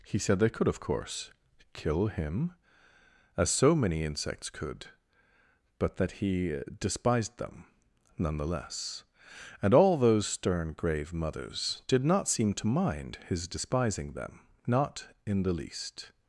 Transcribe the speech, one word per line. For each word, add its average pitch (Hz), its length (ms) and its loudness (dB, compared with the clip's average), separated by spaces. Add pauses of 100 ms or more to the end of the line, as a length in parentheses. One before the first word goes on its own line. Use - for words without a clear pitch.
He - 120 -2
said 98 220 2
they 110 100 6
could - 180 0
of 90 120 0
course - 520 -6 (420)
kill 85 340 0
him 95 460 -2 (840)
as 87 120 2
so 151 260 6
many 87 280 0
insects - 460 -6
could - 380 -10 (920)
but 95 160 0
that - 240 -2
he 90 400 0 (180)
despised 113 600 0
them - 260 -10 (540)
nonetheless. 78 880 -4 (560)
And 104 120 4
all 180 220 8
those 113 320 6
stern 85 460 -2
grave 80 400 -2
mothers - 760 -6
did 131 160 2
not 180 240 2
seem 104 280 2
to - 120 -2
mind 98 500 -2 (120)
his 85 180 -2
despising 98 640 -2
them, 62 340 -12 (220)
not 131 400 0 (180)
in 98 180 0
the 90 100 2
least. - 580 -10 (160)